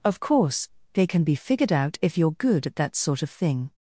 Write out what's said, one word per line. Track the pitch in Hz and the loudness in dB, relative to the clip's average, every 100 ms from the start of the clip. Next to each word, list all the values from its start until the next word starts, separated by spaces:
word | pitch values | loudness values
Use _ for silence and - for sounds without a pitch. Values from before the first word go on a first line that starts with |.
Of | 214 190 | -2 -2
course, | - 294 156 - - - - | 0 2 2 -2 -10 -16 -6
they | - 185 | -2 2
can | 175 | 2
be | 156 | 2
figured | 147 - 262 269 | 0 -2 0 2
out | 156 139 - | 0 0 0
if | 170 175 | -2 2
you're | 160 156 | 0 0
good | 262 175 135 | 0 0 -2
at | - | -4
that | 143 - | -4 -2
sort | - 139 | -4 -2
of | 151 | -4
thing. | - 165 131 127 _ _ | -4 -2 -2 -6 _ _